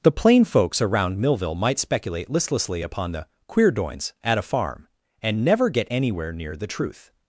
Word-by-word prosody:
The 160 - +8
plain 235 - +7
folks - - +2
around 95 -3 0
Millville 110 - 0
might 85 - 0
speculate 85 +1 -2
listlessly 140 - -1
upon 85 +1 -6
the 80 -2 -9 0.2
"queer 225 -2 +4
doin's" 95 - -5
at 115 -1 +2
a - - -1
farm, 90 - -4 0.3
and 110 +1 -1
never 240 - +4
get - - -1
anywhere 115 -11 -2
near 80 -2 -9
the - - -8
truth. - - -7
105 Hz, 180 wpm, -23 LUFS, -, 0.3 s, The